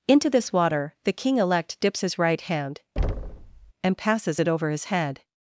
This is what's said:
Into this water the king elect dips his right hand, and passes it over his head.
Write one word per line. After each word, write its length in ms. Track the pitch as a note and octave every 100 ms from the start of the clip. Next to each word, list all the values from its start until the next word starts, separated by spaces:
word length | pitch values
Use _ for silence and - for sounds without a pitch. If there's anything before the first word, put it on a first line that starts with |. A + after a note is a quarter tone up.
| -
Into 220 | C#4+ D4+
this 220 | B3 -
water 440 | F3+ E3+ D3+ C#3+ _
the 100 | -
king 240 | - C4 C4
elect 420 | F3+ F3 E3 -
dips 220 | G3+ -
his 160 | F#3 -
right 240 | E3+ E3
hand, 400 | - D#3 C#3 D3 _ - - - - - - - - _
and 140 | F#3 F#3+
passes 420 | G#3+ A3 - D#3
it 80 | E3
over 240 | E3 D#3
his 140 | D3+
head. 380 | - F#3 D3+ C3+ _ _